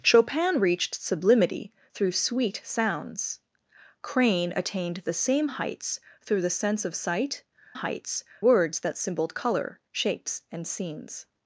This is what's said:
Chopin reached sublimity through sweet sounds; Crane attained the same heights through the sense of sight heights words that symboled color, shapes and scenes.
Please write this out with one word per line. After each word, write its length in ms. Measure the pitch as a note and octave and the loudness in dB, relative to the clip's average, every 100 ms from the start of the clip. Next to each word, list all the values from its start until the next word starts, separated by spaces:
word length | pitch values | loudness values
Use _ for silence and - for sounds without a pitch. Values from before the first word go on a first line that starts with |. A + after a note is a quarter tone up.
Chopin 560 | - A#3 A#3 C#4+ F4+ E4 | 8 6 6 0 2 2
reached 360 | F#3+ F3 - | 2 2 -2
sublimity 760 | - - E3+ F#3 A#3+ F3+ - - _ _ | -6 -4 0 6 6 4 0 -8 _ _
through 200 | - F#3+ | -2 -2
sweet 480 | F3+ - A#3+ A3+ - | 0 -2 0 -2 -4
sounds; 760 | - - A3 D#3+ D3+ E3+ - - _ _ _ - - _ | -6 -2 -2 -2 -6 -8 -8 -10 _ _ _ -20 -20 _
Crane 500 | - C4 A#3+ F3+ F3 | -4 2 4 4 0
attained 420 | - F3+ G3 F3 F3 | -2 -2 -4 -4 -4
the 80 | - | -4
same 360 | E3 - C#4 D4+ | -2 0 2 0
heights 500 | B3+ - - - - - - | -2 -6 -4 -8 -8 -12 -20
through 180 | - G3+ | -2 0
the 100 | F3 | 0
sense 340 | - G#3 G#3+ | 0 0 0
of 100 | F3 | -4
sight 480 | - - F3 C#4 - _ _ - | -4 -4 -2 -2 -6 _ _ -20
heights 500 | - - - - - - - | -8 -6 -6 -6 -8 -10 2
words 380 | A3 A3+ E3 - | 6 6 4 0
that 180 | E3+ - | -4 -4
symboled 360 | - E3 D#3+ | -4 -2 -2
color, 460 | - B3 F#3+ - - _ | -2 -2 -2 -2 -10 _
shapes 500 | - G#3+ - - - _ | -4 -2 -2 -6 -10 _
and 160 | E3+ E3 | -10 -8
scenes. 600 | - F3+ D3+ - - - _ | -6 -6 -8 -12 -16 -18 _